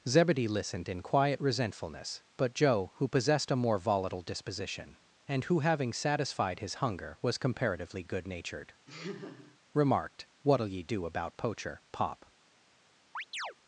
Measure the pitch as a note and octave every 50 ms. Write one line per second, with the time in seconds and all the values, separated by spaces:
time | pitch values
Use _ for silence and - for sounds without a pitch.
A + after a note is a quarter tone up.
0 | _ B2+ A#2 D#3+ E3+ E3 E3 C3+ A#2+ G#2 G#2+ G2+ F2+ - - F#2 F2 G#2 F#2 F2+
1 | F#2 - - C#3 C#3 C#3+ C#3 - C#3+ C#3 A#2+ A2+ B2 G#2 - - - E2 D2 C#2+
2 | D#2+ - - - _ _ _ - C#3 B2 - - D3+ C#3+ B2 G2+ F#2 - _ -
3 | C#3+ B2 - C#3 A#2 C#3 D3+ C#3 - - D3 B2+ A#2+ A#2 G#2+ F#2+ F2 A2+ G2+ G2
4 | F#2+ F#2 G2 F2+ F2 - G2 - - A#2 F#2+ G2+ G2 - - - D#2+ C#2+ D2 _
5 | _ _ _ _ _ - C#3+ C3 B2 - F3 E3 C3+ E3 E3 C#3+ C#3 A#2+ A2+ -
6 | - D3+ D3 D3 C#3+ - - - G#2+ F#2+ F#2 - G#2 F#2 - - C#3+ B2 G2 E2
7 | D#2+ D#2 - _ - B2 A#2 - - C3 A2+ - C3 A2 F2+ E2+ F2 - - G2
8 | F2 - - F#2 E2 F#2+ F#2 E2+ E2+ - - D2+ - - - _ _ - C#3+ D#3+
9 | - F#3 G3 - G3 G3 - - - - - _ _ _ _ D3 D3 C3+ A#2+ F#2
10 | D#2 - _ - - _ _ _ - C#3 C#3 B2 A2+ G2+ F#2+ F#2 E2+ - A#2+ G2
11 | E2+ E2 D#2+ F2+ E2+ E2 - - - A#2+ G2 - - - D2 - _ _ - -
12 | G#2+ D#2 - _ - - _ _ _ _ _ _ _ _ _ _ _ _ _ _
13 | _ _ _ - - _ - - - - - _ _